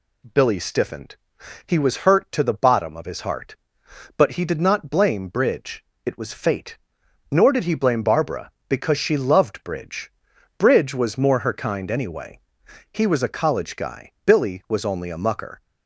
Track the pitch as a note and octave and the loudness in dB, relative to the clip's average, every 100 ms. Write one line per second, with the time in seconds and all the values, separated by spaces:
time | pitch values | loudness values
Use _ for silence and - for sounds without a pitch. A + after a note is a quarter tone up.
0 | _ _ A#2 - B2+ F#2+ - - G#2 D2 | _ _ -2 2 2 0 -4 -2 -4 -6
1 | C2+ - _ _ - - - E3 C#3 - | -16 -20 _ _ -20 -20 -2 0 0 2
2 | F#3+ F#3+ - - B2 G#2+ C3 A#2+ D#2+ D#2+ | 4 4 0 -2 -2 2 4 4 0 -10
3 | F2 F2 G2 C2+ - - _ _ _ - | -10 -8 -6 -6 -8 -20 _ _ _ -20
4 | - - D3+ - E3+ D#3+ F3+ G3+ C#3+ D#3+ | -20 2 2 2 -2 0 2 0 -2 0
5 | G3+ G#2 F#2+ A#2+ C3 E2 - - _ _ | 0 0 -4 -2 -2 -2 -10 -16 _ _
6 | - - G#2+ - E3+ G#2+ - - _ _ | -8 -8 -12 -2 -2 -2 -8 -20 _ _
7 | _ _ _ D3 A#3+ B3 F3 D3 C3 A#2 | _ _ _ 4 4 4 -2 0 2 2
8 | A2 B2 D#3 C2+ - _ _ C3 - D3 | 2 2 0 -8 -12 _ _ -4 0 -2
9 | - D3 B2+ E3 C3+ - - D#2 - - | 0 -2 4 4 2 -6 -10 -10 -10 -16
10 | - _ _ _ _ _ G#3 B3+ C#3 C3 | -16 _ _ _ _ _ 4 4 2 -2
11 | A#2 A#2 C#3 B2+ B2 - A#2+ G2+ F#2 A#2+ | -2 2 2 2 0 -4 -6 -6 -4 -4
12 | G#2 D2+ - - _ _ _ - _ - | -4 -8 -14 -18 _ _ _ -20 _ -2
13 | G#3+ D3 A#2+ - D#3+ A2+ - - C#2+ A1+ | 0 2 -2 0 0 0 -4 -8 -10 -10
14 | - _ - G#3+ A2+ F#2 _ G#2+ G#2+ F#2 | -20 _ 4 4 4 -6 _ -2 -2 -4
15 | F2+ E2 G#2+ G#2+ - - _ _ | -6 -2 -2 -2 -10 -16 _ _